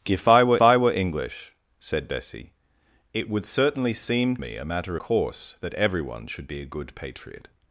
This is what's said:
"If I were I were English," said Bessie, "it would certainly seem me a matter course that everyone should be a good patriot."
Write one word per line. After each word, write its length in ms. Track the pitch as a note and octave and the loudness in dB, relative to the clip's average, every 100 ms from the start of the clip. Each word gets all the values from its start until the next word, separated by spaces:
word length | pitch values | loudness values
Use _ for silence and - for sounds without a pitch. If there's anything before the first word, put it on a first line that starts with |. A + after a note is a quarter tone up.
"If 220 | - F#2+ - | -2 0 6
I 160 | A#2 | 8
were 140 | B2 A#2+ | 8 6
I 160 | A2+ B2 | 6 6
were 140 | A#2+ | 4
English," 640 | F2+ F#2 D2+ B1 - - _ _ _ | 2 0 -2 -6 -10 -20 _ _ _
said 280 | - D#2 C2+ | -4 -4 -4
Bessie, 420 | C2 - A1 - _ _ _ _ _ _ | -6 -6 -10 -16 _ _ _ _ _ _
"it 180 | A2+ G#2 | -8 -2
would 160 | G#2 - | -4 -2
certainly 480 | - C#3+ C#3+ B2+ | 2 2 2 -2
seem 420 | A2+ - A#2+ B2 B2+ | -2 -2 0 0 -2
me 200 | B1 A1 | -8 -10
a 80 | |
matter 320 | D2+ F2 F2+ E2 | -6 -6 -4 -8
course 580 | - A2+ D#2 - - - | 0 0 0 -4 -12 -10
that 120 | F2 | -10
everyone 540 | - G#2 F2+ C2+ A1+ A1+ | -2 0 0 -4 -10 -12
should 200 | - C#2+ | -12 -10
be 140 | C#2+ | -10
a 40 | |
good 300 | C#2 D2+ C#2+ | -8 -10 -10
patriot." 540 | - C#2 B1 - - - _ _ | -12 -14 -14 -18 -18 -20 _ _